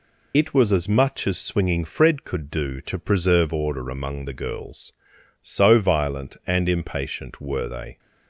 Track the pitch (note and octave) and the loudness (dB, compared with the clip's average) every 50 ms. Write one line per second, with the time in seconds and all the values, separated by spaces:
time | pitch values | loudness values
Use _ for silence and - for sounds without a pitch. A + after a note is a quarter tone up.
0 | _ _ _ _ _ _ - C#3+ D#3 - - C#3 B2+ G#2+ G2+ F2+ - G2 G#2 A#2+ | _ _ _ _ _ _ 0 0 0 4 4 4 4 6 4 2 2 2 4 4
1 | C3+ C3+ _ - - G#2 F#2 - - - - G#2 F#2+ F#2 F2 E2+ E2 - - - | 4 2 _ -4 -4 -2 -2 -2 -6 -2 0 0 2 2 2 0 -2 -4 0 2
2 | D#3 E3 D#3 C#3 _ - - E2+ D2 C#2+ - D#2+ D2 C2+ C2+ C2+ - - - F2 | 4 4 4 0 _ -6 -6 -6 -6 -4 -4 -2 -2 -2 -4 -8 -8 -8 -8 -8
3 | _ - G#2 F#2 E2 F#2 F2+ F2 E2 D2+ D#2+ D#2 D2+ D2+ C#2+ C2+ B1+ B1+ C2 C2+ | _ 0 0 2 4 4 4 4 4 2 0 -2 -2 -2 -4 -4 -6 -6 -6 -6
4 | C2+ C#2 C#2+ C#2+ C#2 C#2 C2 B1+ C2+ B1 A1+ G#1 - - - - - - _ _ | -4 -4 -4 -6 -6 -8 -8 -6 -6 -6 -6 -8 -10 -12 -14 -14 -16 -16 _ _
5 | _ _ _ _ _ _ _ _ _ - - - - - A#2 A#2 G2 F#2 E2 D2+ | _ _ _ _ _ _ _ _ _ -8 0 4 6 6 6 6 6 2 2 2
6 | D2 C#2+ C#2 C#2 C#2 C2 - - _ - F2+ F2+ F2+ F2 F2 F2 D#2+ - - C#2+ | 0 -2 -4 -6 -8 -12 -14 -12 _ -2 0 0 2 2 0 0 -2 -4 -6 -6
7 | C2+ C2+ - - D2+ B1 - - D2 C#2 C2+ C2 B1 A#1 A#1+ A#1+ A1+ A1+ - _ | -6 -6 -8 -12 -12 -14 -14 -10 -6 -4 -4 -4 -4 -4 -6 -10 -10 -12 -16 _
8 | _ _ _ _ _ | _ _ _ _ _